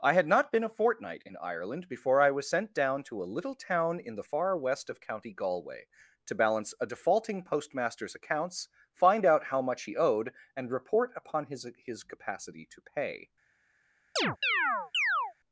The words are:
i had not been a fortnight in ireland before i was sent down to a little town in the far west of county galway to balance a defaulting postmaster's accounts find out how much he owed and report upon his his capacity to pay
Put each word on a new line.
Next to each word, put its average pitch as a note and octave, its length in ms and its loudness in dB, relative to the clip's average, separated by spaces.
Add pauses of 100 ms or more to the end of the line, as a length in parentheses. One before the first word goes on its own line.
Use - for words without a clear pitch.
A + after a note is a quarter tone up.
i C#3+ 100 4
had F3 120 6
not G#3 260 4
been A3+ 120 2
a A3 60 -4
fortnight G#3+ 580 -2
in G2 100 -14
ireland F#2 500 -6
before C3 340 4
i C#3+ 100 8
was C#3 180 -4
sent G#3 260 -2
down C#3 300 0
to G#2 180 -8
a F2 60 -4
little F3 260 -6
town E3+ 460 -2
in A2+ 160 -10
the G2+ 80 -8
far F3+ 340 -2
west C3+ 360 -2
of - 100 -10
county A2 320 -10
galway F2+ 540 -4 (400)
to A#2+ 80 -6
balance A2 440 2
a - 60 0
defaulting F#3 580 0
postmaster's B2+ 720 -4
accounts E3 540 -6 (240)
find F#3+ 320 6
out D#3 200 8
how C3+ 180 0
much B2+ 220 -4
he G#2 120 -8
owed A#2+ 400 2 (220)
and B2 160 -6
report A3 420 0
upon - 320 -6
his C3+ 180 -12 (120)
his - 260 -10
capacity F2 720 -12
to - 80 -20
pay F2+ 500 -8 (2250)